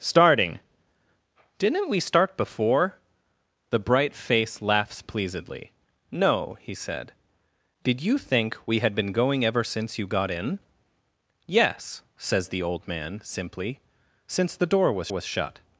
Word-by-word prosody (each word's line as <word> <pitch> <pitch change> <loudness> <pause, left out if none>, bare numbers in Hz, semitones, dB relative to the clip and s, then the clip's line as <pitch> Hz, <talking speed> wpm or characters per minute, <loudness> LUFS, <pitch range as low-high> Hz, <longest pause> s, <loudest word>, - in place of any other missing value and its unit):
"Starting! - - +6 1.0
Didn't 395 +1 +2
we 195 - +1
start 185 +3 +3
before?" 180 - +1 0.7
The - - +3
bright 125 +7 +2
face 115 -2 +1
laughs 105 0 +1
pleasedly. 95 -3 -7 0.4
"No," - - +1
he - - -10
said. - - -8 0.7
"Did 125 +1 +1
you 230 - +2
think 120 - 0
we 115 0 +2
had 110 -3 +1
been 100 -2 0
going 125 +4 +2
ever 115 +1 +2
since 110 +1 -5
you 100 - -3
got 95 0 -1
in?" 90 - -3 0.9
"Yes," - - +2 0.2
says 90 -2 -1
the 95 -1 -4
old 85 +2 -4
man, 85 +4 -6
simply, 95 +7 -7 0.5
"since 185 -1 -1
the 180 - +1
door 190 +2 +4
was 90 -5 -3
was - - -5
shut." - - -4
110 Hz, 140 wpm, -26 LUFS, 95-140 Hz, 1.0 s, Starting